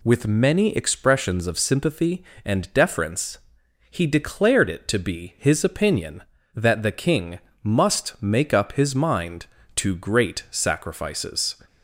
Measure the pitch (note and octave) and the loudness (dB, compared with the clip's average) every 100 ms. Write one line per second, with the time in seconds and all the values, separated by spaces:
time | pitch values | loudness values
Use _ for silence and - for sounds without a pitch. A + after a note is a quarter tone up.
0 | A2+ A#2+ A2 G#2+ C3 F3 G#3+ - - - | 2 4 4 4 4 4 2 0 -4 0
1 | C3 C3+ - F2+ F2 E2 - C3+ D#3 D3+ | 2 2 0 -2 -4 -4 0 0 0 -2
2 | E3 F3+ - - - F#2+ F2+ C3 E3+ - | -2 -2 -10 -12 -4 -4 0 2 2 0
3 | D#2+ E2+ - - _ _ _ _ _ - | -4 -6 -10 -12 _ _ _ _ _ -2
4 | E3 D3 - - G#3 C4 A#2 D#2+ - G#2 | 0 0 -2 0 2 4 2 -2 -4 -4
5 | F#2 E2+ F2 _ C3+ D3+ F#3 - G#3+ C3+ | -4 -8 -12 _ 2 2 0 0 0 0
6 | D#2+ D#2+ - _ _ - A#2 A2 G#2+ - | -4 -14 -20 _ _ 0 0 2 -2 -2
7 | F3 D3 E2+ F2 _ _ G#2+ A#2 G3 - | -2 -2 -4 -14 _ _ -2 2 2 0
8 | - - G2+ A2 D3+ G2+ G2+ - C#3+ C3 | -6 -6 0 0 2 0 0 -2 0 0
9 | D#3+ A2 E2+ E2+ - _ _ - G2+ F2 | 0 -2 -4 -12 -16 _ _ -4 -2 -4
10 | G2 A#2 G2+ - - - - D2+ - - | 0 2 2 -4 -10 -4 -4 -4 -8 -10
11 | D2+ D2+ - - - - - _ | -8 -8 -8 -6 -8 -8 -20 _